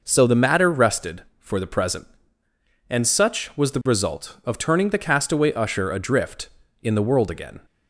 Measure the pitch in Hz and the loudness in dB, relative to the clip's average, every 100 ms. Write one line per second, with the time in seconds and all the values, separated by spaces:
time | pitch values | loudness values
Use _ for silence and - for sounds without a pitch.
0 | - - 123 120 127 170 180 147 113 - | 0 4 6 6 4 4 2 4 2 2
1 | 85 87 - _ - 98 92 - 92 90 | -8 -14 -20 _ -6 -6 -2 -2 -2 -4
2 | - _ _ _ _ _ _ _ _ 120 | -10 _ _ _ _ _ _ _ _ -2
3 | 120 - 214 233 - - 143 131 127 107 | 0 2 2 0 -10 -2 -2 0 0 0
4 | 92 71 - - - 113 - 165 202 202 | 0 -6 -14 -10 -8 -6 0 0 0 -2
5 | - 143 - 151 151 - 107 - 92 95 | 0 0 0 0 0 0 -4 -2 -4 -4
6 | 92 127 82 - - _ _ _ 117 107 | 0 0 -2 -10 -18 _ _ _ -2 0
7 | 107 135 95 80 65 - _ _ | 2 0 0 -6 -14 -18 _ _